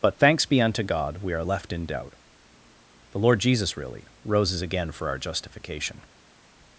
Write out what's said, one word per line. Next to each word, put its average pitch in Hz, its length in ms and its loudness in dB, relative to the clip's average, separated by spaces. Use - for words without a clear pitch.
But 101 160 2
thanks 147 300 4
be 135 120 4
unto 113 220 2
God, 82 400 -2
we 95 120 -4
are 82 100 -2
left 92 320 -4
in 85 120 -4
doubt. 67 300 -8
The 101 80 -6
Lord 113 220 6
Jesus 113 360 2
really" 64 300 -12
roses 95 380 2
again 85 300 -4
for 78 160 -6
our 67 100 -4
justification." - 800 -10